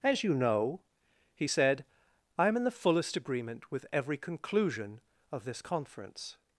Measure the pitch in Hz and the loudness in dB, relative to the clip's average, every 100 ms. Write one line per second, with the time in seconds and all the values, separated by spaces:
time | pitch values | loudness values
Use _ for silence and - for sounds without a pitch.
0 | 269 262 208 139 123 107 117 180 _ _ | 2 2 2 4 4 4 2 -4 _ _
1 | _ _ _ _ 147 - 135 135 - _ | _ _ _ _ -2 4 4 4 -4 _
2 | _ _ _ - 190 233 247 - 185 170 | _ _ _ 0 2 2 -2 2 4 4
3 | 156 165 127 127 117 117 - 135 - 151 | 0 -6 -4 -4 -4 -10 -8 -8 -2 -2
4 | 131 147 - 165 - 202 196 113 101 110 | -2 -6 -6 -8 -2 0 0 -2 -8 -12
5 | _ _ _ 135 117 117 - 170 135 - | _ _ _ -8 -8 -10 -4 -6 -4 -12
6 | 98 - - - _ | -14 -14 -16 -16 _